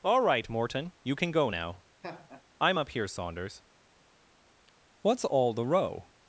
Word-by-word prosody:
"All 260 - +5
right, 110 - +3
Morton, 120 +9 -3
you 135 +2 -1
can 175 +4 0
go 155 -7 +3
now. 85 -3 -5 0.8
I'm - - +4
up - - -1
here, - - -3
Saunders." 90 +2 -8 1.4
"What's 230 +5 +2
all 125 -3 +3
the 115 +1 -3
row?" 180 +8 +1
125 Hz, 145 wpm, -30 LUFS, 110-165 Hz, 1.4 s, All